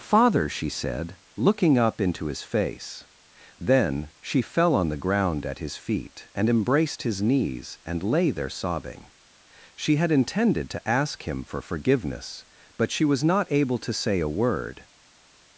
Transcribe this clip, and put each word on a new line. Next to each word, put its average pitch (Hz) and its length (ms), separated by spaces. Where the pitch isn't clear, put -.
"Father," 208 480
she - 180
said, 73 500
looking 156 420
up 113 240
into 87 240
his 71 160
face. - 640
Then 85 500
she - 220
fell 170 320
on 92 160
the 76 80
ground 90 480
at 69 140
his 76 180
feet, - 560
and 107 160
embraced 120 540
his 101 180
knees, 101 640
and 82 160
lay 139 300
there 71 180
sobbing. 76 600
She 151 220
had 165 140
intended 135 600
to - 180
ask 135 380
him 67 160
for 67 180
forgiveness, 82 840
but 113 120
she - 160
was 143 180
not 180 280
able 139 260
to 113 160
say 101 260
a 76 160
word. 82 520